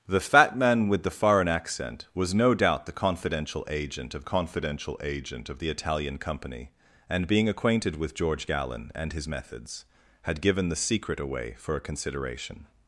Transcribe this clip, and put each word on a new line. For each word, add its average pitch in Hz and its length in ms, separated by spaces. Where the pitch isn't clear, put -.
The 95 120
fat - 380
man 120 300
with 101 160
the 92 80
foreign 101 360
accent 78 640
was 90 200
no 120 200
doubt 92 320
the - 60
confidential 85 760
agent 73 440
of 71 100
confidential 78 800
agent 69 460
of 69 100
the 80 120
Italian 76 480
company, 65 520
and 90 200
being 107 200
acquainted 107 480
with 78 180
George 80 340
Gallon 64 480
and 78 180
his 76 160
methods, 62 560
had 78 200
given 95 280
the 78 60
secret - 440
away 64 380
for - 180
a 69 60
consideration. 69 840